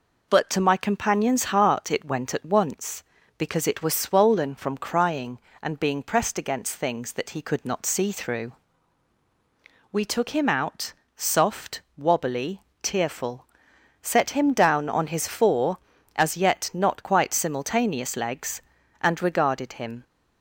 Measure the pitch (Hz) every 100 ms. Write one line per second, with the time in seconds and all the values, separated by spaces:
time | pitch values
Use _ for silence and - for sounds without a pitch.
0 | _ _ _ 202 - 190 185 190 - 202
1 | 214 208 220 254 - 196 202 143 - -
2 | 151 131 127 - 156 208 165 - - -
3 | _ _ _ _ 156 165 - - 160 -
4 | - 190 214 208 139 139 139 135 - 170
5 | 175 147 123 123 _ - 151 151 151 143
6 | - 233 226 - 151 135 - - 139 117
7 | 120 - - 156 - 147 - 127 - -
8 | 196 196 - 117 117 - _ _ _ _
9 | _ _ _ _ _ _ _ _ _ 202
10 | 208 - 240 302 277 135 147 - - -
11 | _ - - - 175 - - - _ -
12 | 147 170 131 123 139 196 _ _ - 196
13 | 165 - 123 123 _ _ _ _ _ _
14 | - 240 - 277 294 247 170 151 147 -
15 | 160 160 - - 220 127 139 185 _ _
16 | _ - 160 170 185 180 - 175 196 -
17 | - 190 147 - 170 143 - 226 233 135
18 | 123 123 117 127 - - _ _ _ _
19 | 170 165 175 170 143 131 127 - 117 120
20 | - _ _ _